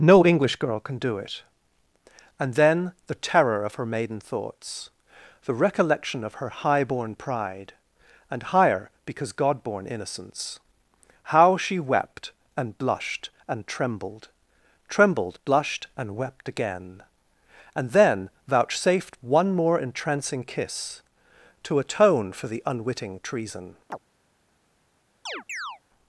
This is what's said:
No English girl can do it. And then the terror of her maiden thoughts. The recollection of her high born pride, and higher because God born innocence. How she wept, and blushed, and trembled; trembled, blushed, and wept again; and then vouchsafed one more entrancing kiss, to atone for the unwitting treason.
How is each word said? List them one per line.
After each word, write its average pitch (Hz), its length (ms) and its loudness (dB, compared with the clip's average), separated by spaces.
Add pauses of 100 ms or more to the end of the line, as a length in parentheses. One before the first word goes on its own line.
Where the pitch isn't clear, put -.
No 180 220 10
English 160 300 4
girl 117 240 -4
can 131 180 -10
do 110 220 -2
it. - 240 -12 (960)
And 131 160 -4
then 165 380 4 (120)
the - 160 -8
terror 117 420 2
of 104 120 -6
her 127 100 -6
maiden 113 340 -4
thoughts. - 680 -10 (560)
The 135 80 -2
recollection 151 720 0
of 110 120 -8
her 127 140 -8
high 143 340 0
born 120 300 -4
pride, 101 600 -8 (580)
and 127 200 -8
higher 143 380 4 (160)
because 147 260 -8
God 139 320 -2
born 101 220 -6
innocence. - 720 -10 (680)
How 170 300 6
she 185 240 -4
wept, 131 520 -2 (260)
and 117 220 -6
blushed, - 500 -4 (180)
and 117 200 -8
trembled; 107 600 -8 (600)
trembled, 127 560 2
blushed, - 400 0 (100)
and 107 200 -8
wept 127 340 -10
again; 92 540 -8 (720)
and 127 160 -4
then 120 400 4 (160)
vouchsafed 175 760 0
one 165 320 2
more 170 260 2
entrancing 139 640 -4
kiss, - 600 -10 (580)
to - 160 -2
atone 135 560 4
for - 140 -10
the 110 180 -8
unwitting 117 560 -6
treason. 95 540 -10 (2250)